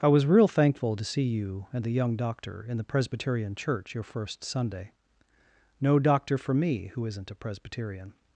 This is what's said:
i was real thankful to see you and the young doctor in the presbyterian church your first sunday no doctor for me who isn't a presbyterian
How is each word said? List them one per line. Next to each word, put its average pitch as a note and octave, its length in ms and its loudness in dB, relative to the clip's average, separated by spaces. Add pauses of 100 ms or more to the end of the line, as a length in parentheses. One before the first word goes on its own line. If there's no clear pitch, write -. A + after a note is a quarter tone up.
i D3 40 4
was D3 180 6
real G3 220 8
thankful C#3+ 480 2
to G#2 80 -6
see - 180 -2
you G2+ 500 -2
and B2 120 -4
the A#2 80 -2
young A#2+ 240 2
doctor A2 520 -6
in A#2+ 100 -4
the A2+ 60 -4
presbyterian A#2+ 680 -2
church G#2 400 -6
your A2+ 100 -6
first - 400 -8
sunday G#2 500 -6 (880)
no C#3+ 200 4
doctor C#3 400 2
for C3+ 160 -2
me C3 400 0
who A#2+ 100 -4
isn't G2+ 240 -8
a G2+ 60 -14
presbyterian G2+ 800 -10 (220)